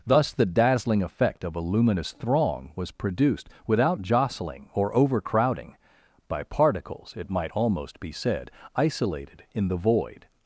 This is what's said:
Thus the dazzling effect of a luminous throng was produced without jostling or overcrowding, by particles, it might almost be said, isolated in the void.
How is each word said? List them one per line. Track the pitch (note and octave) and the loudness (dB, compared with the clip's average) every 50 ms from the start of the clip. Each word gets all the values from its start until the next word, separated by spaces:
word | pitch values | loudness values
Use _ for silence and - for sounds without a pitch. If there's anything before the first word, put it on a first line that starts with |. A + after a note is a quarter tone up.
| _ | _
Thus | A2+ C3 D3+ D3 - | 4 4 4 4 2
the | - - A#2 | 0 0 0
dazzling | F#2 E2+ A2+ A2+ B2+ C3 A#2+ - A#2 A2 G#2 F#2 | 2 4 2 4 4 2 2 0 0 0 0 0
effect | E2+ _ - B2+ A2+ - _ - | -2 _ 0 0 0 0 _ -8
of | F2 E2 | -6 -4
a | F2 | -4
luminous | E2+ E2+ F#2+ A2 A#2+ A#2 G2+ F2 E2 - - | -4 0 2 4 4 4 2 2 -2 -6 -10
throng | _ - A2+ C3 D#3 D#3 G2+ C#2 C2 C2+ C#2+ - | _ -4 -2 0 0 0 0 -2 -6 -10 -12 -10
was | F#2+ F2+ - | -10 -10 -10
produced | - - - G2+ F2+ F#2 C#3 D3 G#2 - - - - - _ | -8 -6 -6 -6 0 2 2 2 0 -2 -6 -18 -20 -14 _
without | - A2 G#2+ B2+ D#3+ F#3 - | 0 2 2 2 0 0 -4
jostling | F#2 F2+ A#2 B2 C3+ C3 - - F2+ D#2 C2 C2+ - - | -2 0 2 2 2 0 -2 -6 -8 -8 -8 -12 -18 -6
or | - G2+ G2 G2+ - | -2 -2 -2 2 4
overcrowding, | B2 C#3+ C3+ C3 G#2+ - - - A2 A#2 C3 A#2 D2 - - - _ _ _ _ _ _ _ _ _ _ _ | 4 4 4 2 -2 -2 0 2 2 2 2 -2 -4 -8 -16 -20 _ _ _ _ _ _ _ _ _ _ _
by | E2 D2+ | -6 -6
particles, | - _ - - D3+ D#3 A2 F2 - - - - - - - | -6 _ 0 2 2 2 2 0 -8 -10 -14 -14 -14 -16 -12
it | - F2 G2 | -12 -8 -4
might | F#2+ F2+ E2 D#2+ | -4 -4 -4 -2
almost | - G2 A#2 A#2 G2 D2+ C#2+ - - - | -2 0 0 2 0 -2 -4 -8 -12 -12
be | - E2 | -12 -12
said, | D2+ - - B2+ G2 C2+ B1 - - - - - _ | -10 -4 -4 -2 -2 -2 -6 -12 -18 -20 -20 -8 _
isolated | - C#3+ D#3+ - - B2 G2+ D#2+ C#2+ C#2 - - - - _ _ | 0 0 0 0 -2 -4 -4 -4 -6 -10 -14 -18 -20 -20 _ _
in | A2 G2+ F2+ | -4 -2 -2
the | F#2 | -2
void. | F2 F2 A2 A#2 G#2 C#2 A1+ - - - _ _ _ _ | 0 2 2 2 2 0 -4 -12 -20 -20 _ _ _ _